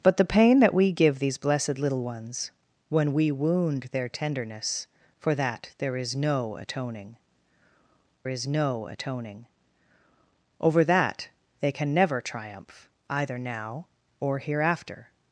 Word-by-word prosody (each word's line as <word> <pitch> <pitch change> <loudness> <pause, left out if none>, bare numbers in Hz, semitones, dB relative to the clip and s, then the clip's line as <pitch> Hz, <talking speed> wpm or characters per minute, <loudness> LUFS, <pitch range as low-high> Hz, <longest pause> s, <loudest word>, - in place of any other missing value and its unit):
But 185 0 +6
the 195 - +6
pain 225 +8 +7
that 220 -7 +7
we 190 +1 +5
give 155 -5 +4
these 135 -1 -1
blessed 145 0 0
little 135 -3 -1
ones 120 0 -7 0.4
when 150 -2 +2
we 155 +1 +3
wound 150 -2 0
their 130 -2 -3
tenderness, 120 -6 -4 0.3
for 155 -1 +1
that 130 -6 -3
there 135 -2 -3
is 125 -1 -3
no 135 -7 -1
atoning 115 -4 -9 1.1
is 130 0 -4
no 140 -7 -1
atoning. 120 -4 -9 1.1
Over 165 0 +5
that 175 +1 +2 0.3
they 145 0 +1
can 145 +1 -3
never 175 -8 +4
triumph, 110 -4 -11 0.2
either 140 -3 -2
now 125 +5 -8 0.3
or 140 -1 -1
hereafter. 155 +3 -2
140 Hz, 135 wpm, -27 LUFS, 125-155 Hz, 1.1 s, pain